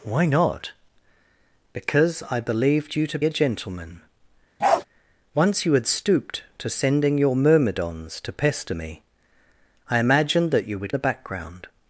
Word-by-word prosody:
"Why 130 +11 0
not? 160 +2 +1 1.0
Because 160 +3 +1
I 125 - -1
believed 135 +7 0
you 155 0 +1
to 155 0 -6
a 155 - +3
gentleman. 95 - -4 1.3
Once 195 +7 +2
you 165 - +1
had 125 -4 +2
stooped - - 0
to - - -6
sending 145 +1 +1
your 140 -2 +2
myrmidons 100 - +1
to - - -8
pester 150 - -2
me 80 -1 -11 0.9
I 120 - +2
imagined 150 +7 +3
that - - +1
you 105 -2 -6
would 100 +7 -4
the 140 0 -3
background." 90 -8 -6
135 Hz, 135 wpm, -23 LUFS, 100-155 Hz, 1.3 s, a